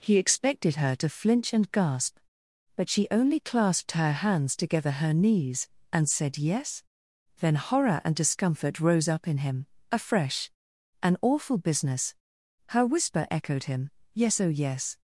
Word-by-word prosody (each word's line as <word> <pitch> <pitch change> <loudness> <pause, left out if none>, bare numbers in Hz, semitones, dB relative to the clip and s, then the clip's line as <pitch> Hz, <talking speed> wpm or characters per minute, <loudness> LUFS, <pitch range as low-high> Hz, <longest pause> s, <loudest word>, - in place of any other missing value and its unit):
He 210 -2 +5
expected 190 - +3
her 135 -3 +1
to 160 - -1
flinch 230 +10 +1
and 210 -5 +2
gasp; 145 -11 0 0.6
but 185 -3 -3
she 205 0 +2
only 265 +9 +3
clasped 215 - +1
her 160 -3 +1
hands 155 -6 0
together 165 -3 -1
her 155 +2 -1
knees, 160 - +2 0.2
and 160 -3 +2
said: 145 -1 0
"Yes?" 190 - -2 0.6
Then 165 -3 +2
horror 235 - +1
and 160 - 0
discomfort 155 -1 0
rose 165 -1 +3
up 160 +1 -2
in 155 -4 0
him, 135 -1 -4 0.2
afresh. 210 - -1 0.5
"An 180 0 +3
awful 265 -1 +1
business!" 150 -6 -1 0.5
Her 240 +1 +3
whisper 245 - 0
echoed 150 -4 -3
him: 135 +1 -5 0.2
"Yes, 225 -2 +2
oh! 180 - +2
yes! 140 -4 -3
165 Hz, 150 wpm, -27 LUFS, 145-215 Hz, 0.6 s, He